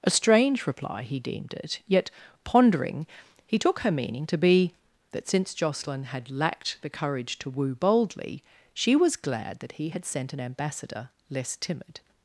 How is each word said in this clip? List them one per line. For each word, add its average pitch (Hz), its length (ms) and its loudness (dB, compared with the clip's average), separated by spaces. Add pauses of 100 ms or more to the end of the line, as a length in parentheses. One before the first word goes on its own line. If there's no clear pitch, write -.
A - 60 2
strange 240 560 4
reply - 380 -6
he 135 160 -6
deemed - 340 -8
it, - 320 -10
yet, 185 240 2 (340)
pondering, 175 600 4 (400)
he - 140 0
took 381 200 2
her 214 120 0
meaning 135 340 -4
to 170 120 -2
be 180 380 6 (360)
that - 160 -8
since 190 260 0
Jocelyn 139 520 -4
had 127 260 -10
lacked 147 500 -4
the 151 80 -10
courage 143 500 -4
to - 100 -8
woo 135 260 -2
boldly, 202 680 2 (300)
she - 220 2
was 330 220 4
glad 117 420 -6
that - 140 -12
he 156 160 -6
had 175 180 -8
sent 135 300 -6
an 139 60 -8
ambassador 127 680 -8 (200)
less 135 260 -6
timid. - 440 -10 (240)